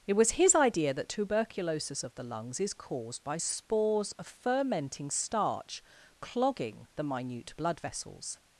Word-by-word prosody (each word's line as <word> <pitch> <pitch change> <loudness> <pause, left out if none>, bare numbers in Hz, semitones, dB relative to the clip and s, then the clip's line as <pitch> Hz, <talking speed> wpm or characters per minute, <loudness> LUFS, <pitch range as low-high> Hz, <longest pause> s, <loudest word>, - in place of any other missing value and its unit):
It 200 - +3
was 225 +2 +7
his 365 +1 +9
idea 200 - +5
that - - -6
tuberculosis 200 -9 -1
of 130 -3 -10
the - - -10
lungs 120 +1 -7
is 200 +1 0
caused 120 - -8
by 145 +2 -4
spores 215 +4 +1
of 180 - -14
fermenting 165 - -2
starch - - 0 0.4
clogging 245 - -2
the 150 - -4
minute 125 -4 -6
blood 165 -1 -2
vessels. - - -7
170 Hz, 145 wpm, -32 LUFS, 135-220 Hz, 0.4 s, his